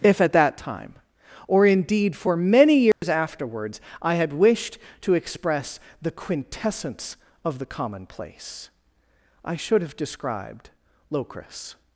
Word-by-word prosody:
If 200 -2 +6
at 175 -4 +3
that - - +5
time, - - -12 0.5
or 195 +1 +6
indeed 200 +1 +3
for 180 -2 -1
many 240 - +7
years 215 -8 +4
afterwards, 125 -10 -4 0.2
I 165 +1 0
had 165 -3 -1
wished 225 +8 +3 0.2
to 190 - +1
express 155 -4 -3 0.2
the 165 0 -4
quintessence 195 - -7 0.3
of 160 -6 -5
the 135 - -7
commonplace, 100 -7 -11 0.7
I 165 - -6
should 215 +6 +1
have 160 -4 -9
described 150 -4 -8 0.4
Locris. - - -9
170 Hz, 125 wpm, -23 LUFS, 150-205 Hz, 0.7 s, many